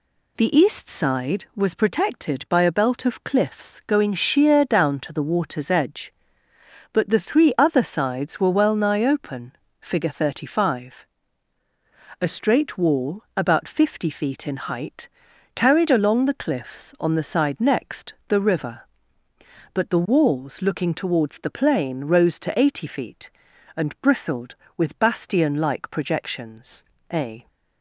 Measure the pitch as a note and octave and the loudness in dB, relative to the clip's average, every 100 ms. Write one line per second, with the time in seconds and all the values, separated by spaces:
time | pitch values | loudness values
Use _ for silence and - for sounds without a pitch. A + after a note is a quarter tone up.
0 | _ _ _ - A3+ C#4+ G4+ - - - | _ _ _ 0 4 6 4 2 -10 -4
1 | C#3+ C3 B2+ F#3+ - - G3 - G#3 - | -2 -2 -2 -4 -6 -4 -4 0 -2 0
2 | F#4+ - - C#3 - F3 F3 E3+ A3+ B3 | -2 -2 -6 -6 0 2 4 2 0 0
3 | B3+ - - C4 D3 - - - - G#3 | -4 -4 -2 0 0 -4 -16 -16 0 0
4 | G#3 F#3 - C#4 D4+ D4 C#4+ G#3 D3+ C#3 | 2 0 0 4 6 4 4 2 2 0
5 | - D3+ D3 F3 E3 - C#3+ F#3 C3 - | -6 -4 -2 -2 -2 -6 0 0 0 -8
6 | - _ _ _ _ _ - - _ A3 | -18 _ _ _ _ _ -20 -20 _ -2
7 | - G#3+ - D4+ D#4+ - D#4 C4+ F3+ - | 2 0 2 4 4 4 4 2 0 -2
8 | C3+ B2+ C#3+ - F#3 F#3 G#3 G#3+ G#3 G#3 | -2 -2 -6 -2 0 2 2 2 0 0
9 | A#3+ D4 - B2+ A#2+ _ _ _ - F3 | 0 -2 -4 -12 -12 _ _ _ -6 -4
10 | D#3+ - D3+ - C3 - F#3+ B2+ B2+ - | -2 -2 -4 -2 -6 0 0 -2 -10 -20
11 | _ _ _ _ _ _ _ _ _ _ | _ _ _ _ _ _ _ _ _ _
12 | - - F3 - - B3 D4+ - E3+ C#3 | -20 -6 -4 -2 2 2 0 0 0 2
13 | B2+ G3 _ - F#3 D#3+ - - D#4 - | -2 -8 _ -4 0 0 0 0 0 0
14 | D#3+ - C#3 C3+ - C3+ - B2 C3+ - | -6 -4 -6 -4 -8 -6 -8 -8 -10 -12
15 | - _ _ _ _ - B3 D4+ E4 A#3+ | -20 _ _ _ _ 0 4 4 4 4
16 | G3+ A#3 C4 C4 - B2+ - - - - | 4 2 0 -2 -4 -6 -6 -14 -14 -4
17 | D#3+ D#3+ D3 F3 D3 C#3 B3 A#3+ - - | -2 0 0 0 0 0 0 0 -2 -12
18 | - - _ G3+ G3+ F3 B2 A2+ - _ | -12 -18 _ 0 2 0 -4 -12 -20 _
19 | _ _ _ _ _ - - - F3+ F3 | _ _ _ _ _ -20 -8 -6 0 0
20 | F3 C#4 C#4 B2+ C3+ - F#3+ F#3 F3 E3 | 2 2 2 0 -6 -4 -4 -2 -2 -2
21 | F#3 E3+ D3 - D3+ - C#4+ B3+ C3+ C3 | 0 0 0 -4 -10 0 2 2 -2 -6
22 | C#3+ F3 F3 - - - F#3 - D3 - | 2 4 4 0 -4 0 0 0 -8 -8
23 | A#2 - - _ _ _ - - D3+ - | -10 -10 -14 _ _ _ -14 -6 -6 0
24 | C4+ C4+ - B2+ B2 - _ - D#3+ - | 0 2 -2 -6 -8 -20 _ -4 -4 2
25 | A3+ - - F#3 D3+ D3 D#3 C3 - - | 0 0 -2 0 2 0 -2 -2 -6 -6
26 | C#3+ D#3 - - A2+ A2 - - _ _ | -2 -4 -4 -10 -10 -16 -14 -16 _ _
27 | _ E3 B2 A2 _ _ _ _ | _ -6 -6 -10 _ _ _ _